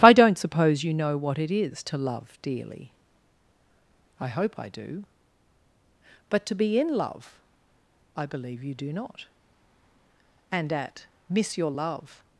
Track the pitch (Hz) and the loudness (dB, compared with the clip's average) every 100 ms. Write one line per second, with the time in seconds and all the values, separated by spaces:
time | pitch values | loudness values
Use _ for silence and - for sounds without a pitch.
0 | 226 233 226 180 165 160 160 143 165 156 | 12 12 8 4 -2 2 4 4 0 -2
1 | 151 147 143 139 156 202 165 151 - 143 | -2 -2 -2 -4 -2 -2 -4 -6 -8 -6
2 | 135 117 117 - 143 120 113 - 135 _ | -4 -6 -12 -12 -8 -8 -8 -14 -18 _
3 | _ _ _ _ _ _ _ _ _ _ | _ _ _ _ _ _ _ _ _ _
4 | _ _ 127 113 214 - 104 - 107 165 | _ _ -8 -4 -4 -6 -14 -12 -12 -12
5 | 202 _ _ _ _ _ _ _ _ _ | -14 _ _ _ _ _ _ _ _ _
6 | - - _ 202 - 196 214 220 330 262 | -20 -20 _ -4 -2 -2 0 0 0 -2
7 | 143 - - - _ _ _ _ _ _ | -4 -8 -20 -20 _ _ _ _ _ _
8 | _ - 147 143 123 120 139 127 139 165 | _ -10 -8 -8 -10 -12 -12 -10 -10 -10
9 | 254 - - _ _ _ _ _ _ _ | -12 -18 -20 _ _ _ _ _ _ _
10 | _ _ _ _ _ 180 151 151 131 - | _ _ _ _ _ -4 -2 -4 -6 -12
11 | - _ - 190 214 - 160 139 160 151 | -20 _ -4 -2 -2 -4 -4 -4 -6 -8
12 | 139 - _ | -14 -20 _